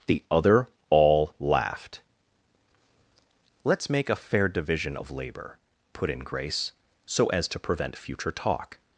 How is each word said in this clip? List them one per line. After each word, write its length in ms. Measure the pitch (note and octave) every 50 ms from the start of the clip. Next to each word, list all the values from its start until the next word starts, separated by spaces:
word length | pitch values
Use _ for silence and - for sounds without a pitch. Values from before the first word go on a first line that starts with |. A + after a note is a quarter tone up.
| _
The 160 | - F2 D2 _ _
other 380 | D2+ E2 D#2+ G2+ G#2 A#2+ B2+ - _ _ _ _
all 460 | D2+ D#2 D2+ D2+ D2+ D2+ D2+ - _ _
laughed. 600 | C#2 C#2+ D2 C2 A1 G1+ - - - - - - _ _ _ _ _ _ _ _ _ _ _ _ _ _ _ _ _ _ _ _ _ _ _ _ _ _ _ _ _ _ _ _ _
"Let's 240 | C3 F#3 - - -
make 200 | C#3+ C#3+ C#3 -
a 60 | A2
fair 340 | - - - - G#2 G2 F#2
division 480 | F#2 F#2 D#2 D#2 D#2+ D#2 - D2+ C#2+
of 160 | - - C2
labor," 480 | C2+ C2+ C2 B1+ - - - - - _ _ _ _ _ _ _ _
put 160 | - - D#2
in 100 | C#2+ -
Grace, 520 | - - - C2+ C#2 D2 - - - - _ _ _ _ _ _ _
"so 220 | - - - A#2+
as 200 | A#2 - F2+ E2
to 120 | - - -
prevent 360 | - - F2 D#2 - C2+ C2+
future 380 | - - - C2 - - E2
talk." 460 | - - - A2 D#2+ - - _ - _ _ _ _